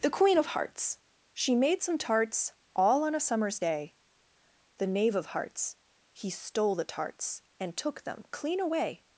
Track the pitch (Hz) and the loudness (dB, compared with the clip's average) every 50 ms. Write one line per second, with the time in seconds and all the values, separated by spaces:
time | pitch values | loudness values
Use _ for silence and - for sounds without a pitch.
0 | - 294 - - 381 392 381 330 202 - - - - - _ - - - - _ | 2 0 4 6 6 6 6 6 4 2 -2 -4 -4 -4 _ -6 -6 -6 -6 _
1 | _ _ _ _ _ _ _ - - 269 247 240 262 294 359 370 - 359 339 311 | _ _ _ _ _ _ _ -2 0 2 4 4 4 4 2 0 0 -2 -2 -2
2 | - - 220 220 226 220 - - - - _ _ _ _ _ - 185 208 247 285 | 0 0 2 2 2 0 -2 -4 -4 -4 _ _ _ _ _ 4 4 6 6 4
3 | 311 311 311 302 - - 233 220 214 202 202 - 175 165 160 151 147 156 _ _ | 2 0 0 -2 0 0 0 0 0 -2 -2 -2 -2 -2 0 -2 -4 -8 _ _
4 | _ _ _ _ _ _ _ _ _ _ _ _ _ _ _ - 196 190 190 202 | _ _ _ _ _ _ _ _ _ _ _ _ _ _ _ -4 -2 0 2 2
5 | 214 233 202 185 160 - - - - - _ - - - - _ _ _ _ _ | 2 2 2 0 -4 -2 -6 -6 -6 -6 _ -8 -8 -8 -8 _ _ _ _ _
6 | _ _ _ - - 190 180 - - - _ 220 214 208 190 170 160 - - - | _ _ _ -8 -6 -6 -6 -8 -12 -4 _ 0 2 2 2 0 -4 -6 -4 -6
7 | 156 - - - - - - - _ _ _ _ 190 175 170 - - 302 294 - | -6 -6 -6 -8 -8 -8 -8 -10 _ _ _ _ -8 -6 -6 -4 -4 -4 -6 -4
8 | _ - - - - _ - - - 302 349 381 381 320 320 320 240 156 127 - | _ -10 -10 -10 -12 _ -12 -6 -4 -4 -2 -2 -2 -2 0 -2 -2 -4 -4 -10
9 | _ _ _ | _ _ _